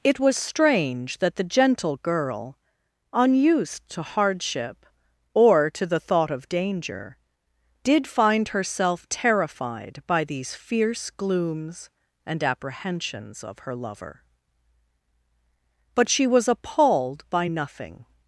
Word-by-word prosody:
It 275 0 +3
was 270 -1 +4
strange 150 - +1
that 180 -2 0
the 195 - -2
gentle 195 - +2
girl, 135 -5 -4 0.6
unused 260 - +3
to 165 - -8
hardship, 190 - -2 0.5
or 190 -10 +7
to 195 - -5
the 170 -3 -1
thought 165 -3 +1
of 135 -2 -7
danger, 175 - -5 0.7
did 275 +2 +3
find 220 -2 +3
herself 185 -3 -2
terrified 145 - -1
by 170 -3 +2
these 140 -4 -8
fierce 230 0 -2
glooms 170 -4 -4 0.4
and 160 0 -5
apprehensions 130 - -5
of 95 - -13
her 130 - -9
lover. 115 -5 -12 1.7
But 245 -2 +3
she 275 - +4
was 250 -2 +4
appalled 225 - +2
by 175 -1 0
nothing. 155 -4 -7
175 Hz, 115 wpm, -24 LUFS, 145-225 Hz, 1.7 s, or